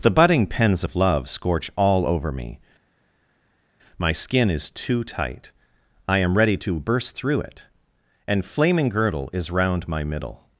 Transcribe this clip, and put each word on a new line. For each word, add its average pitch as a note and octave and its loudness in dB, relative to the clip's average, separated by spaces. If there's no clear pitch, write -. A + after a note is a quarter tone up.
The - 4
budding D#3+ 4
pens G#2 0
of - -6
love F2 0
scorch F2 -4
all G2 2
over D#2 -2
me, B1 -10
my E2 0
skin A2+ 2
is D2+ -2
too A#2+ -4
tight, - -8
I F#2+ 2
am F2+ 4
ready A2 4
to E2+ -4
burst A#2 -2
through C3+ -2
it, - -10
and G2+ 0
flaming D#3+ 2
girdle G2 -2
is E2+ -4
round F2+ 0
my D#2 -2
middle. D2 -6